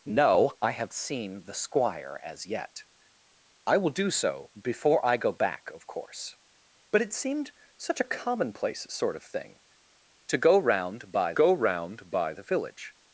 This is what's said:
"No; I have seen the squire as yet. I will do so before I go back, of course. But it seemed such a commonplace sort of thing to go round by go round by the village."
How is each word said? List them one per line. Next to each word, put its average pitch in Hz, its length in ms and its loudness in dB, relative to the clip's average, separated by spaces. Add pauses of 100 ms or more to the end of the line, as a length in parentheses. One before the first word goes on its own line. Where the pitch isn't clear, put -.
"No; 117 560 4
I 113 100 2
have 117 220 -6
seen 101 520 -8
the 95 100 -14
squire 80 680 -2
as 78 220 -12
yet. - 380 -8 (800)
I 147 120 4
will 180 120 2
do 190 200 -2
so 69 500 -2
before 147 440 2
I 123 140 2
go 110 140 0
back, - 400 -4
of 80 140 -18
course. - 500 -12 (560)
But 214 100 4
it 214 100 -4
seemed 277 400 -4 (240)
such - 240 -6
a - 40 0
commonplace 147 840 -4
sort 92 260 -2
of 78 80 -12
thing - 360 -10 (680)
to 135 100 0
go 165 200 8
round 104 540 0
by 85 220 2
go 160 220 6
round 95 580 0
by 82 240 0
the 95 100 -12
village." - 520 -4 (180)